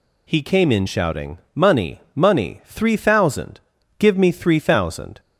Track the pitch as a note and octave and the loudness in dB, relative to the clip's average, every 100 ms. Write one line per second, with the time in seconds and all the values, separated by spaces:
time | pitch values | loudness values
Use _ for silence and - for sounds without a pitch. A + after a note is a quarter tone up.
0 | _ _ _ D#3+ C#3+ F#3+ E3+ G#2+ F#2+ - | _ _ _ -4 0 2 2 2 -2 -2
1 | E2+ D2+ C#2+ F2 _ - F#3+ C#3+ E2 - | -4 -4 -10 -14 _ 0 2 2 -2 -10
2 | _ - F#3 F3 D#2+ - _ - A3+ A3 | _ 0 2 2 -4 -10 _ -4 -2 0
3 | G#3+ G#3+ E3+ F#2+ C2+ - _ _ _ _ | 0 2 0 -2 -12 -18 _ _ _ _
4 | G#3 F#3+ F#3 - F3+ D#3+ - C3 E2+ - | 2 4 0 0 0 0 2 0 -2 -8
5 | - - _ | -14 -16 _